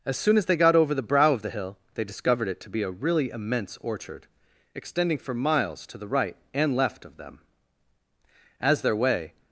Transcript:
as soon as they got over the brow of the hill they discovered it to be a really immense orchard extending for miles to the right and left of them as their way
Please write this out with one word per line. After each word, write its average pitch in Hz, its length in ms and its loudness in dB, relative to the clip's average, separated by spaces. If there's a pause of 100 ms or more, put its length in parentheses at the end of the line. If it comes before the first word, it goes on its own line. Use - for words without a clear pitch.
as 131 140 -4
soon 214 180 4
as 208 120 2
they 185 80 2
got 165 200 6
over 151 200 4
the 131 80 -2
brow 143 280 4
of 113 120 0
the 98 80 -6
hill 95 280 -6 (180)
they 110 80 -2
discovered 113 440 0
it 92 120 -4
to 110 100 -16
be 104 140 -2
a 92 60 -4
really 135 400 -2
immense 110 520 -6
orchard 107 460 -8 (480)
extending 175 420 -2
for - 160 -6
miles 120 540 -2
to - 100 -14
the 101 100 -10
right 113 280 -2 (180)
and 143 220 0
left 131 280 -2
of 76 140 -18
them 73 220 -16 (1200)
as 143 220 0
their 113 140 0
way 107 380 0 (180)